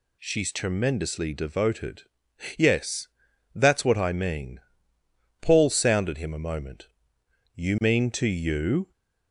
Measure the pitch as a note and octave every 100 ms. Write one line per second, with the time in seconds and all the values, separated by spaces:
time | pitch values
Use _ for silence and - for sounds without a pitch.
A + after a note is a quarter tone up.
0 | _ _ - G#2+ F#2+ - G2 F#2 B2+ A#2+
1 | E2 - D#2+ C#2+ D#2 F#2 A2 A2 - -
2 | _ _ _ _ - - D#3 E2+ - -
3 | - _ _ _ _ A2 C#3 C#3+ C3 G#2+
4 | F2+ F2+ F#2 D#2 C2 C2 _ _ _ _
5 | _ _ _ _ - D#3+ D3 - B2+ G#2+
6 | F2+ D2 D#2+ D#2 E2 D#2+ C2+ B1+ - _
7 | _ _ _ _ _ - F2 G#2 A2 A#2
8 | B2 - A#2 F2 D#2+ D2+ D#2+ D3+ F#3+ _
9 | _ _ _